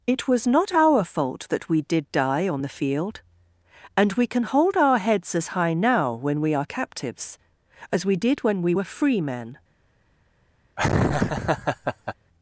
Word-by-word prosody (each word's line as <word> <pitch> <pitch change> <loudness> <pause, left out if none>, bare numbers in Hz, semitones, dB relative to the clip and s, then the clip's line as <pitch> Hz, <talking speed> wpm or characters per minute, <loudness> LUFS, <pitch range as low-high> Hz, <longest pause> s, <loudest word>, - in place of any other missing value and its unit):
It 255 +3 0
was 250 -2 +2
not 330 +10 +3
our 315 - +6
fault 150 -6 -5
that - - -4
we 160 -1 +2
did 160 -1 -2
die 140 +5 +1
on 140 -7 -3
the 140 - -5
field, 150 +10 -4 0.8
and 200 0 +4
we 245 +2 +2
can 245 +1 -1
hold 315 - +2
our 275 -6 +5
heads 210 -6 -1
as 170 -1 -1
high 170 -3 0
now 210 - +2
when 145 +5 -3
we 155 0 +1
are 140 0 -1
captives 255 - -7 0.5
as 190 -1 -1
we 195 -1 +2
did 245 +10 0
when 210 -5 +1
we 175 0 +1
were 195 +3 +1
free 260 0 0
men. 125 -2 -7
190 Hz, 160 wpm, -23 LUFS, 150-245 Hz, 0.8 s, our